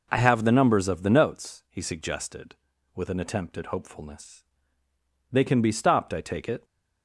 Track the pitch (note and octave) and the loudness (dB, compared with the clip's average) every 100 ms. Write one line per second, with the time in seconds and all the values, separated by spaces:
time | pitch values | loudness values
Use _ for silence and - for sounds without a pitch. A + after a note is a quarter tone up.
0 | _ A2+ B2 A#2+ A2+ B2 C3 G#2+ F#2+ E2+ | _ 2 4 4 4 4 6 4 0 -2
1 | G2 C3 A#2 - - - _ - E2 D#2+ | 2 4 4 -2 -16 -18 _ -12 -10 -8
2 | E2+ C#2+ - D#2 - - _ _ _ - | -6 -8 -8 -14 -18 -20 _ _ _ -10
3 | F2+ F2+ F2 G#2+ E2+ - D#2+ F#2 - - | -6 -4 -4 -6 -6 -12 -8 -10 -10 -16
4 | D2+ D2 - - _ _ _ _ _ _ | -16 -16 -20 -20 _ _ _ _ _ _
5 | _ _ _ B2+ C3 C3 A2+ G#2 F3+ C#3+ | _ _ _ 0 2 2 2 2 2 2
6 | - E2+ - E2+ - - _ _ _ _ | 0 -8 -6 -8 -6 -10 _ _ _ _